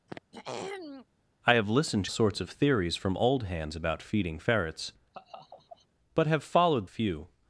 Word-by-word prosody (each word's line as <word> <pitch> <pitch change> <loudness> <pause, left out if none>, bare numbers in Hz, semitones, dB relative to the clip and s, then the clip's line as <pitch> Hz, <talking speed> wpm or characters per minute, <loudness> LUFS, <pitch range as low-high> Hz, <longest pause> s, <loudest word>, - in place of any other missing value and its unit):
I 120 - +8
have 110 -3 +2
listened 115 - +1
sorts 110 -5 +1
of 95 - -8
theories 125 - +1
from 95 -2 -2
old 120 +5 +2
hands 85 -4 -7
about 80 0 -3
feeding 90 -7 -3
ferrets, 85 -5 -1 1.2
but 160 - +4
have 155 -2 +2
followed 165 - +3
few. 90 -5 -4
105 Hz, 130 wpm, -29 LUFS, 85-120 Hz, 1.2 s, I